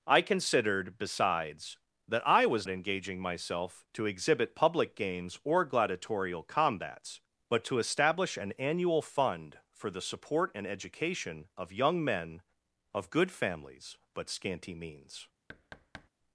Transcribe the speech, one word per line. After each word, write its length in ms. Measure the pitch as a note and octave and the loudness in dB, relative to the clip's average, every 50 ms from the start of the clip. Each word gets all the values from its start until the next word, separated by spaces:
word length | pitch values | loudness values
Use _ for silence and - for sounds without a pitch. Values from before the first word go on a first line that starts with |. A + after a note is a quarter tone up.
| _ | _
I 140 | - C3+ E3 | 6 6 6
considered, 760 | F3 - G#3 F#3 - - - - G#2 G#2+ G2 F#2+ F#2 F#2 F2+ | 6 4 0 0 2 4 4 4 4 4 2 2 -2 -4 -6
besides, 800 | - G#2 F#2+ - - A2 F#2+ F2 E2 D#2+ D#2 D2 - - - - _ _ _ _ _ _ | -6 -6 -6 2 2 4 4 4 2 -2 -4 -8 -12 -14 -14 -14 _ _ _ _ _ _
that 200 | - A2+ A#2+ - | -2 -2 0 4
I 180 | D3 F3 A3+ B3+ | 4 6 6 6
was 220 | A3 B2+ G#2+ F#2 F#2+ | 4 2 0 0 -2
engaging 520 | F#2 F#2 F2 G2+ G2 F#2+ F#2 G2 F#2 F2+ | -4 -4 -2 -2 -4 -2 -4 -6 -6 -4
myself 680 | F#2 F2+ F2 E2 - - F#2+ E2+ F2+ F#2 - - _ _ - | -4 -4 -4 -4 -4 -4 -2 -2 -2 -4 -8 -18 _ _ -6
to 120 | - A2 | -4 -2
exhibit 480 | G#2 G2 F2+ - D#3 D#3 A#2+ A#2 - _ | -2 -2 -2 2 2 4 4 2 -2 _
public 420 | - D#3 E3+ E3+ D3+ A#2 F#2+ _ | 4 4 4 6 4 0 0 _
games 440 | - G#2+ F#2+ F2+ F2+ F2 F2+ - - _ | -4 -4 -2 -2 -4 -6 -8 -10 -8 _
or 200 | C#3+ D#3+ F3+ F3+ | 2 2 2 2
gladiatorial 800 | C#3 C3 A#2+ G#2+ F#2+ F#2 F2+ - - A2+ G2+ F#2+ F2+ F2 E2 | 2 2 2 2 2 0 -6 -4 -4 -2 -2 -2 -2 -4 -6
combats, 800 | D#2+ - - D3 D#3 D3 A2+ E2+ D#2+ C#2+ - - _ - - - _ _ _ _ _ _ | -8 -2 0 2 2 2 2 -2 -6 -10 -10 -14 _ -16 -16 -16 _ _ _ _ _ _
but 160 | A#2 A2+ - | 0 0 0
to 140 | - C#3 A#2+ | 0 0 0
establish 580 | G#2+ - - - C#3+ D#3 E3 E3+ F#3 D#3+ - | 0 0 2 4 4 4 4 2 0 -2 -2
an 160 | - G2+ G2 - - | -6 -6 -6 -4 -2
annual 420 | C3 C#3 D#3+ F3+ F3+ F3 E3 D#3 | -2 0 0 2 2 2 2 2
fund 580 | - - - C#3+ C3+ A#2+ F2+ E2 D#2+ D2+ - - _ _ | 0 0 2 2 2 2 2 -2 -8 -14 -18 -20 _ _
for 200 | _ - - G#2+ | _ -6 -6 -6
the 120 | F2 F#2 | -4 -4
support 480 | - - - - - - D3 D#3+ F#3 F#3 - | -6 -6 -8 -8 -6 -2 0 0 0 0 -2
and 120 | G#2 G2 | -8 -6
education 840 | F#2 G2+ F#2+ - F2+ - - D#3 E3+ F#3 - - F#2+ E2 D#2 D2+ _ _ | -6 -6 -8 -8 -12 -6 -6 -4 -4 -4 -6 -6 -8 -8 -10 -14 _ _
of 160 | - F#2 E2 | -10 -10 -8
young 320 | F#2+ G2+ B2+ D3+ F3+ F3 D#3 | -2 2 2 2 2 2 0
men 380 | C3+ G#2+ F2 E2 E2 D#2+ E2+ _ _ _ _ _ _ _ _ _ _ - | 0 0 0 -2 -6 -10 -16 _ _ _ _ _ _ _ _ _ _ -6
of 160 | G2+ G2 - | -6 -6 0
good 200 | - D3+ F#3 F#3 | 2 2 2 2
families 680 | - - B2+ G2 F2 D#2 C#2+ C2+ C2 - - - - _ _ _ _ | 0 -2 -2 -2 -2 -4 -10 -16 -18 -18 -18 -18 -18 _ _ _ _
but 160 | - - - | -8 -6 -6
scanty 440 | - - - G2+ F2+ D#2+ - - F2 | -8 -6 -4 -4 -4 -4 -8 -10 -10
means. 540 | E2 E2+ D#2+ D2+ C#2+ C#2 - - - - _ _ _ _ _ - _ _ _ - - _ _ _ - _ _ _ _ _ _ | -10 -10 -12 -12 -14 -20 -18 -18 -18 -18 _ _ _ _ _ -20 _ _ _ -20 -20 _ _ _ -20 _ _ _ _ _ _